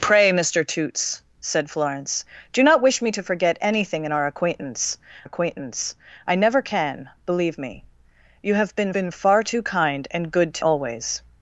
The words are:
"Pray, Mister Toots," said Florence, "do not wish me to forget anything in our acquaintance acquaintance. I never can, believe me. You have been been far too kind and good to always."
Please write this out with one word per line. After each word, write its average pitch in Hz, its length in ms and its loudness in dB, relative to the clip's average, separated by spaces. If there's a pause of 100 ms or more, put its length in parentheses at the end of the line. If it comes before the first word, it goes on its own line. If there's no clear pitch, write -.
"Pray, 208 300 6
Mister 175 320 2
Toots," - 580 -4 (200)
said 147 280 -2
Florence, 143 560 -4 (280)
"do 254 100 4
not 294 180 6
wish 247 220 2
me 226 80 -2
to 208 100 -6
forget 175 400 0
anything 202 420 -2
in 151 80 -4
our 147 140 0
acquaintance 143 720 -4 (240)
acquaintance. - 720 -6 (320)
I 180 80 0
never 226 260 4
can, 135 480 -4 (160)
believe 175 320 0
me. 131 280 -12 (580)
You 202 140 0
have 208 180 0
been 196 200 -2
been 185 220 -2
far 202 340 4
too 233 180 -2
kind 147 480 -2
and 170 220 -4
good 170 220 2
to - 100 -6
always." 135 600 -2 (180)